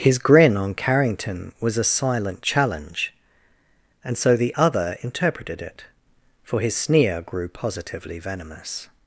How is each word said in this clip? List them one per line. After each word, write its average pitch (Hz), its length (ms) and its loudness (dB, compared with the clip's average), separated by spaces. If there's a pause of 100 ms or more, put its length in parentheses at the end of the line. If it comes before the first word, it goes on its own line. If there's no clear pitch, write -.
His 131 160 6
grin 139 400 6
on 98 160 -2
Carrington 104 880 -2
was 113 160 -2
a 113 80 0
silent 110 580 -2
challenge, 85 720 -2 (880)
and 123 140 -6
so 127 180 4
the 120 220 0
other 101 440 0
interpreted 123 600 -4
it, - 260 -14 (580)
for 113 160 -2
his 110 160 -2
sneer 117 440 2
grew 90 280 -6
positively - 720 -8
venomous. 85 680 -10 (200)